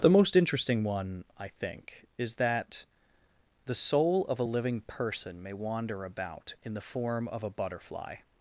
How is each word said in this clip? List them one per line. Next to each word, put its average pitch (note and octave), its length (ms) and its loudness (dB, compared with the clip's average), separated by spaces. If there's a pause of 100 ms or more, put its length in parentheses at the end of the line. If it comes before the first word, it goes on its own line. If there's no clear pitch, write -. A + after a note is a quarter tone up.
The E3 80 8
most G3 260 8
interesting B2+ 480 4
one, F#2+ 420 -2 (140)
I G2+ 80 -8
think, - 600 -10 (100)
is A#2 180 -4
that A#2+ 500 0 (800)
the B2+ 80 0
soul E3+ 520 2
of A#2+ 120 -2
a B2 40 2
living A#2+ 460 0
person G2+ 540 -4
may G2 140 -10
wander G#2+ 500 -4
about F2+ 480 -8 (100)
in A2 120 -8
the G#2 80 -6
form A#2+ 460 -4
of A2+ 140 -6
a G#2+ 60 -4
butterfly. F2+ 680 -6 (240)